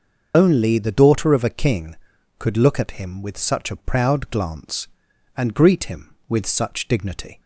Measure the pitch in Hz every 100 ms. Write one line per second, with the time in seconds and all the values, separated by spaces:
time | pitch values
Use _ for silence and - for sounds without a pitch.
0 | _ _ _ 160 185 139 110 113 110 104
1 | 139 147 160 139 117 - 147 98 80 -
2 | _ _ _ _ 113 104 135 - 113 -
3 | 92 95 101 - - 139 - 95 - 127
4 | 123 143 - 113 87 78 - - - _
5 | _ _ _ - 123 107 165 185 - 110
6 | 78 _ _ 113 - - 113 - - 113
7 | 92 85 82 -